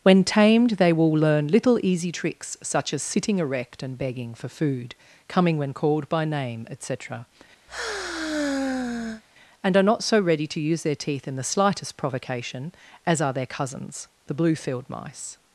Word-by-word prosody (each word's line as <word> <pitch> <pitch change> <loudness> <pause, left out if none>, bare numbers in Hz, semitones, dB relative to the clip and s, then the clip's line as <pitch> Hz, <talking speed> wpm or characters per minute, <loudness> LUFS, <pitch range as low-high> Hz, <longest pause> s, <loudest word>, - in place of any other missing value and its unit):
When 190 -1 +9
tamed 220 +5 +6
they 185 -4 +5
will 160 -1 +4
learn 155 -1 +3
little 230 - +5
easy 180 -1 0
tricks - - -6
such - - -1
as - - -2
sitting 210 -5 0
erect 135 -5 -4
and 130 -1 -8
"begging" 125 -3 -6
for 115 - -11
food, 130 -3 -4 0.3
coming 175 -4 +3
when 140 -2 -3
called 150 -1 0
by 165 -1 0
name, 130 -7 -5
et 135 - -14
cetera, 125 -2 -8 2.4
and 195 0 +3
are 195 - +8
not 220 +4 +3
so 225 -3 +5
ready 160 -4 +1
to 165 - -5
use 160 +1 -1
their 155 -3 0
teeth 140 -2 -5
in 135 -2 -7
the 130 - -6
slightest 195 0 +1
provocation, 130 +2 -6 0.3
as 165 -2 +3
are 135 -2 +1
their 130 -1 -4
cousins, 140 -1 -8 0.2
the 155 - -6
blue 165 +1 +2
field 135 -2 -7
mice. - - -11
155 Hz, 170 wpm, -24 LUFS, 130-175 Hz, 2.4 s, When